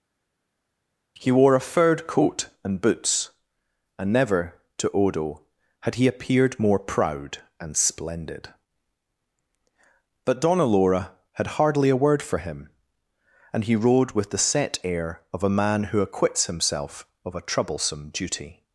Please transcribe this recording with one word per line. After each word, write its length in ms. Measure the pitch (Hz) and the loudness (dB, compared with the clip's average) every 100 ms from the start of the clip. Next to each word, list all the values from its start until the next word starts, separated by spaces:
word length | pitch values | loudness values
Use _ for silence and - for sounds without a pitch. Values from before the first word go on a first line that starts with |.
| _ _ _ _ _ _ _ _ _ _ _ - | _ _ _ _ _ _ _ _ _ _ _ -4
He 120 | 135 | 2
wore 240 | 127 135 | 6 6
a 60 | 131 | 6
furred 440 | - - 165 160 | 2 2 2 2
coat 440 | - - - - - _ | 0 0 0 -2 -12 _
and 180 | 98 95 | -6 0
boots, 500 | 113 - - - - _ _ _ _ _ _ - | 0 0 -2 -4 -6 _ _ _ _ _ _ -8
and 160 | 98 | 0
never, 480 | 120 127 92 85 - _ - | 0 2 0 -2 -12 _ -6
to 140 | 107 | -2
Odo, 500 | 98 98 85 78 73 _ _ _ _ | 2 0 0 -6 -8 _ _ _ _
had 140 | - | -6
he 120 | 117 127 | 0 0
appeared 520 | - - 127 131 - | 0 0 2 2 2
more 200 | 107 98 | 2 2
proud 600 | - - 87 73 71 - _ _ | 0 -2 0 -2 -10 -16 _ _
and 160 | 82 | -8
splendid; 760 | - - - 78 85 76 71 - _ _ _ _ _ _ _ _ _ _ _ _ _ _ _ _ _ | -2 -2 -4 -8 -8 -10 -12 -16 _ _ _ _ _ _ _ _ _ _ _ _ _ _ _ _ _
but 180 | - 127 | -4 0
Donna 220 | 165 185 | 2 2
Laura 480 | 135 101 92 92 92 _ _ | 4 4 4 2 -2 _ _
had 240 | - 104 - | -6 -6 2
hardly 320 | 151 143 135 | 2 4 2
a 80 | 131 | 4
word 240 | 143 147 | 4 2
for 160 | - 87 | -2 -6
him, 320 | 85 71 71 _ _ _ _ _ _ _ _ | -6 -12 -16 _ _ _ _ _ _ _ _
and 140 | 117 | -6
he 100 | 104 | 0
rode 360 | 113 120 127 127 | 2 4 4 2
with 180 | 107 98 | -2 -4
the 80 | 98 | -4
set 400 | - 147 139 - | -2 0 -2 -6
air 380 | 90 85 82 85 _ | -4 -4 -6 -10 _
of 100 | 90 | -2
a 140 | 98 98 | 0 2
man 280 | 104 107 | 2 0
who 180 | 101 107 | 0 -2
acquits 460 | 95 - - - - | -2 0 0 0 -6
himself 600 | 85 - 73 71 - - _ | -4 -4 -4 -8 -12 -20 _
of 100 | 92 | -12
a 60 | 87 | -12
troublesome 720 | - - 98 73 - 76 76 | -4 -4 -2 -4 -4 -6 -12
duty. 540 | - 90 - 73 - _ | -8 -6 -6 -10 -18 _